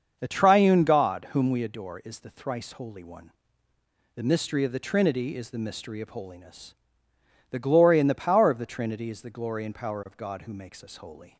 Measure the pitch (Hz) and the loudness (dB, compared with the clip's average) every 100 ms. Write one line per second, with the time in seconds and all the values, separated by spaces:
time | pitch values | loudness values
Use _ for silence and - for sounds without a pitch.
0 | _ _ 127 - 190 202 196 185 156 151 | _ _ -10 4 6 8 8 6 6 4
1 | 113 92 - 143 131 123 113 107 95 87 | 2 -2 -4 -2 0 -2 -6 -8 -12 -14
2 | 113 110 127 - 139 120 - - 117 101 | -16 -18 -20 -12 -10 -8 -10 -14 -16 -14
3 | 85 85 82 _ _ _ _ _ _ _ | -18 -20 -20 _ _ _ _ _ _ _
4 | _ - 113 165 - 143 135 127 - 202 | _ -8 -2 -2 0 -4 -4 -6 -2 2
5 | 190 127 123 127 117 117 107 - - 107 | 2 0 -6 -10 -10 -8 -8 -10 -12 -12
6 | 110 101 95 87 90 - - _ _ _ | -10 -12 -14 -18 -20 -20 -20 _ _ _
7 | _ _ _ _ _ 127 131 160 170 165 | _ _ _ _ _ -6 2 6 8 6
8 | 139 131 - 196 202 117 117 - 113 110 | 4 0 2 4 4 2 -6 -6 -6 -6
9 | 117 107 123 117 117 110 107 104 117 104 | -8 -10 -14 -10 -8 -6 -8 -8 -8 -8
10 | 98 - 104 95 113 98 92 - 98 - | -10 -12 -12 -10 -12 -14 -14 -20 -20 -20
11 | 90 76 87 | -18 -20 -20